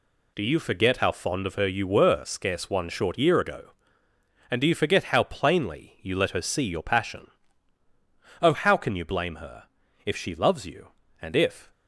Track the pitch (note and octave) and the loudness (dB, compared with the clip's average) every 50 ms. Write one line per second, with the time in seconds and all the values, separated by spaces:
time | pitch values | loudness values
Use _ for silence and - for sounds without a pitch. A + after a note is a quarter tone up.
0 | _ _ _ _ _ _ _ - G#2 A#2 D3+ D#3+ - - G#2+ F2 A2 A#2 B2+ - | _ _ _ _ _ _ _ -6 -2 0 0 -2 0 -4 0 4 4 4 4 4
1 | G#2+ F#2 - - - F2+ F2+ F#2+ F#2+ F#2+ - - G2+ F#2+ F#2+ G2 G2 F#2 G2 A#2+ | 2 0 0 0 -4 -4 -2 -2 -2 -4 -2 0 -2 0 0 -2 -2 2 4 4
2 | F3 F#3 G2 C#2+ B1+ - - - - G2 F2+ E2+ - - G2+ F#2 E2+ E2+ - - | 4 4 2 0 -2 -12 -12 -6 -4 -4 -4 -4 -6 -4 -4 -4 -4 -4 -4 -2
3 | A2 F2+ E2 - C3 E3+ F3 B2+ E2+ - C#2+ B1 - - _ _ _ _ _ _ | -2 -2 -2 0 0 2 2 2 0 -2 -8 -12 -16 -20 _ _ _ _ _ _
4 | _ _ _ _ _ _ _ _ _ _ B2 B2 C3+ E3 D#3+ - D#3+ D3+ F#3+ F3+ | _ _ _ _ _ _ _ _ _ _ -4 0 0 0 2 2 2 2 2 2
5 | - - - B2+ B2 - - - - C#3+ F3 F3+ - E2+ D2+ D2 - - _ _ | 2 2 2 2 2 0 -4 0 2 2 2 2 0 -4 -8 -12 -16 -20 _ _
6 | - F#2+ F#2 F#2 F#2+ F#2 - F#2 - - - D#3+ C#3 G2 E2 D#2+ - - A#2+ A#2 | -6 -4 0 0 0 0 0 -4 -4 -2 -2 -2 -2 -2 -4 -6 0 2 2 2
7 | G#2+ - - - - _ _ _ _ _ _ _ _ _ _ _ _ _ _ _ | 2 0 -12 -14 -18 _ _ _ _ _ _ _ _ _ _ _ _ _ _ _
8 | _ _ _ _ _ - - - E3+ E3 D3 - - G#3 G3+ F3 - B2+ G2+ F2 | _ _ _ _ _ -20 -6 4 4 4 4 4 4 4 4 4 2 -2 -4 -4
9 | E2+ - G2 F2+ F2 F2 D#2+ D2 D#2+ C#2 A#1+ - - _ _ _ _ _ _ _ | -4 -2 -2 -2 -2 -4 -6 -10 -14 -16 -16 -18 -20 _ _ _ _ _ _ _
10 | _ G#2 G2+ - - - E2+ D#2 G2 E3 F#3+ - - E2 - - - - _ _ | _ -6 -6 -4 -6 -8 -4 2 2 2 2 0 -6 -14 -14 -16 -20 -20 _ _
11 | _ _ _ _ - - G2 C#3+ E3 - - - - _ _ _ _ | _ _ _ _ -12 -2 0 0 0 0 -2 -10 -20 _ _ _ _